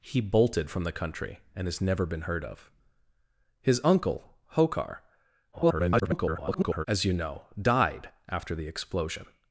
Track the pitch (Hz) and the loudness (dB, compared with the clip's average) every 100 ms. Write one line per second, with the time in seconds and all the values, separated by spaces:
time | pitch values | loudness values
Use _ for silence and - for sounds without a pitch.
0 | - 131 101 110 120 - 76 95 85 - | -2 -2 4 4 6 2 -2 -4 -4 -4
1 | 80 - - - - - 92 87 95 92 | -6 -6 -10 -12 -14 -6 -4 0 0 2
2 | 87 82 82 85 65 - - _ _ _ | 0 -2 -4 -4 -6 -12 -20 _ _ _
3 | _ _ _ _ _ _ - 123 151 185 | _ _ _ _ _ _ 0 2 4 4
4 | - 65 - _ _ - 160 - - - | 2 -4 -10 _ _ 0 2 0 -6 -10
5 | _ _ _ _ _ - 170 - 87 - | _ _ _ _ _ 2 2 4 2 2
6 | - 82 85 78 - - 95 82 80 101 | 2 -2 -2 -2 -4 0 0 0 0 0
7 | 101 90 80 69 - - 101 123 90 - | 2 0 -2 -6 -12 -2 2 4 2 -2
8 | - _ - 90 - 82 78 - - 92 | -16 _ -6 -6 -4 -6 -6 -10 -4 -4
9 | 82 - - _ _ | -2 -6 -14 _ _